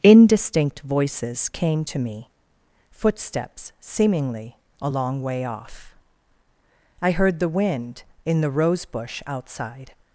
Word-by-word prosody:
Indistinct 210 Hz, -9 st, +9 dB
voices 140 Hz, -4 st, -1 dB
came 155 Hz, -3 st, -1 dB
to 145 Hz, -1 st, -5 dB
me 115 Hz, -2 st, -7 dB, 0.6 s
footsteps 215 Hz, -1 st, -2 dB
seemingly 135 Hz, -, 0 dB, 0.3 s
a 140 Hz, -, -3 dB
long 135 Hz, -1 st, -2 dB
way 130 Hz, -1 st, -4 dB
off. 115 Hz, -1 st, -11 dB, 1.1 s
I 180 Hz, +1 st, +3 dB
heard 190 Hz, -1 st, +1 dB
the 175 Hz, -, +1 dB
wind 160 Hz, -10 st, -2 dB, 0.2 s
in 165 Hz, -1 st, +1 dB
the 150 Hz, -, 0 dB
rose 165 Hz, +5 st, +1 dB
bush 115 Hz, 0 st, -8 dB
outside. 130 Hz, -2 st, -8 dB
140 Hz, 120 wpm, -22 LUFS, 125-175 Hz, 1.1 s, Indistinct